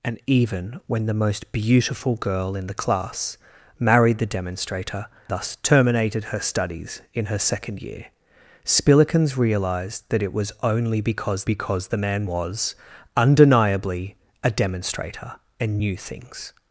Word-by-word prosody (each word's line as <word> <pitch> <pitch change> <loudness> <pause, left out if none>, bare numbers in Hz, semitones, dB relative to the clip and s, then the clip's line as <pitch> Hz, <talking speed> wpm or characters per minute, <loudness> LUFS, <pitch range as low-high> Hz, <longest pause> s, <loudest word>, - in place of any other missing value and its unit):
And 115 -3 -5
even 120 - 0
when 110 -2 -2
the 110 - -1
most 105 0 -2
beautiful 125 +2 +2
girl 95 -3 -3
in 95 -1 -7
the 100 - -7
class - - -3 0.4
married 115 0 +5
the 115 - -1
demonstrator 95 -1 -6 0.2
thus - - -5
terminated 115 -6 +3
her - - -5
studies - - -4
in 115 -2 -3
her 105 -1 -3
second 95 - -2
year, - - -12 0.6
Spillikins 150 -1 +5
realized 95 -3 -1
that 110 -2 0
it 100 -2 -3
was 105 0 -3
only 115 -1 0
because 100 -2 -3
because 95 -4 -3
the 115 - -2
man 100 0 -2
was, 90 +4 -3 0.4
undeniably, 105 -9 +5 0.3
a 125 - +3
demonstrator 95 -4 -4 0.3
and 105 -2 -2
knew 105 -3 -2
things. - - -12
110 Hz, 135 wpm, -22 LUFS, 95-115 Hz, 0.6 s, married